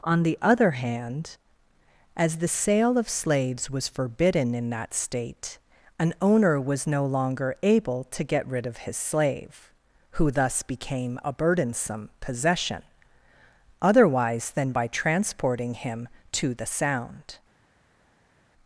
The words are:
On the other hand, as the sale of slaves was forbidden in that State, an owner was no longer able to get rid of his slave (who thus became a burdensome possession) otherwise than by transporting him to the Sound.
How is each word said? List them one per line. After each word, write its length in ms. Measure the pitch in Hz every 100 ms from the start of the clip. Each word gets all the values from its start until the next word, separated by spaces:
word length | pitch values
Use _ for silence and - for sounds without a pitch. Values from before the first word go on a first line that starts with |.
On 200 | - 170
the 140 | 160 -
other 300 | 196 240 208
hand, 680 | 127 123 117 120 139 165 - _ _ _ _ _ _ _ -
as 200 | 165 160
the 100 | 170
sale 500 | - - 208 233 247
of 100 | 220
slaves 640 | - 160 143 127 123 -
was 180 | 135 -
forbidden 680 | - 131 113 175 175 120
in 160 | 120 120
that 240 | 113 -
State, 640 | - - 123 117 - - - _ _ - -
an 140 | 165 -
owner 400 | 196 220 196 147
was 280 | 135 139 -
no 180 | 143
longer 500 | 139 135 131 131 131 -
able 440 | 196 220 208 123
to 180 | 131 -
get 240 | 151 147 131
rid 180 | 127
of 220 | 120 113 -
his 100 | -
slave 760 | - 156 147 - - - - _ _ _ _
(who 180 | - 156
thus 320 | 131 131 -
became 560 | - 127 - 131 123 127
a 80 | 147
burdensome 840 | 135 165 180 127 117 - 110 104 _
possession) 640 | - 120 151 175 - 95 - _ _ _ _ _ - _ _ _
otherwise 720 | 180 226 196 127 117 117 -
than 200 | - 135
by 160 | 123 117
transporting 840 | - 160 165 214 - 135 123 120
him 340 | 117 127 113 120 - _
to 220 | - 143
the 120 | 120
Sound. 720 | 113 - 147 131 120 143 - - _ _ _ _ _ _ _ _ _ _ _ _